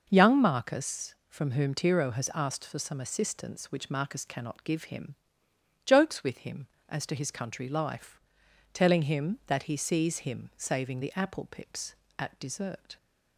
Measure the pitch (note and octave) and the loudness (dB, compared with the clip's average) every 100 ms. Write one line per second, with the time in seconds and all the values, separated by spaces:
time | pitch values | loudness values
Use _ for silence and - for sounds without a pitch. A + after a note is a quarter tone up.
0 | _ F#3+ G3+ C#4 A3 B2+ - B2+ - - | _ 8 10 8 6 2 -2 -6 -6 -8
1 | - _ _ - D3 B2 C#3+ C3+ F3 F3+ | -12 _ _ -6 -2 0 0 2 2 2
2 | C3+ A#2+ - D#3+ C#3 - - D3 - C#3 | 2 -2 -4 -2 -4 -4 -10 -10 -8 -8
3 | B2+ - G#3+ - - G#2+ - C3+ - C3+ | -6 -4 -4 -4 -10 -12 -10 -10 -6 -4
4 | C#3 C#3 - - A#2+ - - D#3+ - - | -4 -6 -10 -10 -10 -8 -4 -4 -4 -12
5 | - - _ _ _ _ _ _ - C4+ | -12 -16 _ _ _ _ _ _ 6 8
6 | D#4 - C3+ - A#2+ - C3 _ _ D3+ | 8 0 -4 -4 -10 -12 -14 _ _ -8
7 | - C3+ D3 - A#2 - B2+ D#3 D3 A#2+ | -6 -6 -6 -6 -10 -8 -4 -4 -4 -6
8 | - - _ _ _ _ _ - F3+ F3 | -14 -20 _ _ _ _ _ 4 6 6
9 | D3 D3+ D3+ A#3 - C3+ - D3 - E3+ | 4 0 -2 -6 -2 -2 0 -4 0 0
10 | D#3+ - C#3 A2 A2+ _ - C3+ C3 B2+ | 0 -2 -8 -8 -12 _ -4 -2 -2 -6
11 | C3+ - F#3+ - - - - - - - | -6 -4 -6 -6 -12 -14 -14 -12 -12 -14
12 | _ - D3 _ C3+ - G3 - _ - | _ -10 -10 _ -12 -8 -8 -10 _ -20
13 | _ _ _ | _ _ _